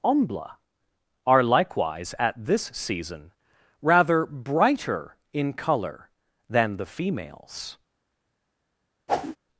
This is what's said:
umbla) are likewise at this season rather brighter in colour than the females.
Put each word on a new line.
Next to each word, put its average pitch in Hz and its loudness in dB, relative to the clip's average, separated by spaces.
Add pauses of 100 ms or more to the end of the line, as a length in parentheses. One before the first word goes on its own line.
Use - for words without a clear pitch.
umbla) 196 0 (680)
are 131 6
likewise 104 0
at 117 0
this 113 -4
season 82 -8 (500)
rather 165 4
brighter 139 0 (160)
in 143 -2
colour 104 -2 (400)
than 107 2
the 95 -6
females. 104 -8 (1800)